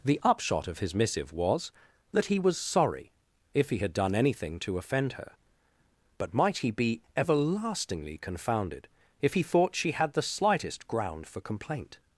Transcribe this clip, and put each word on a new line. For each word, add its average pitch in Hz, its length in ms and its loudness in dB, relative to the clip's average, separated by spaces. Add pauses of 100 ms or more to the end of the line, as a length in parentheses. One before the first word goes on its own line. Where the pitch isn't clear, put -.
The 143 200 2
upshot 110 460 2
of 85 100 -8
his 92 160 -2
missive 82 380 0
was 90 400 0 (400)
that 202 140 2
he 202 120 2
was 180 220 2
sorry 87 500 0 (440)
if 139 160 2
he 110 80 0
had 92 140 -2
done 95 220 2
anything 107 460 0
to 90 180 -4
offend 135 360 -2
her, - 180 -14 (840)
but 90 180 -4
might 170 240 2
he 127 120 0
be 117 320 -2 (140)
everlastingly 147 1000 0
confounded 92 680 -4 (320)
if 143 140 2
he 185 80 2
thought 180 320 4
she - 160 -2
had 156 220 0
the 151 100 0
slightest - 640 -2
ground 85 400 -4
for - 140 -10
complaint! - 580 -8 (180)